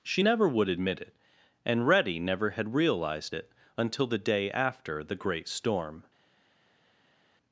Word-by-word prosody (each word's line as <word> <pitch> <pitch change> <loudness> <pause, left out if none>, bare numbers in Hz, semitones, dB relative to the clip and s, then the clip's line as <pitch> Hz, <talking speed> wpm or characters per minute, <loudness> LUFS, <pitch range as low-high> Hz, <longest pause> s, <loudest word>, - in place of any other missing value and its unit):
She 185 - +2
never 220 0 +5
would 110 - +2
admit 90 0 -1
it, - - -15 0.5
and 120 +1 +1
Reddy 185 - +5
never 95 +4 -1
had 110 +1 -5
realized 85 - 0
it - - -8 0.3
until 115 +4 0
the 115 -2 -1
day 100 -1 0
after 130 -12 -2
the - - -6
great - - -4
storm. 80 +1 -3
110 Hz, 145 wpm, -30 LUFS, 90-130 Hz, 0.5 s, never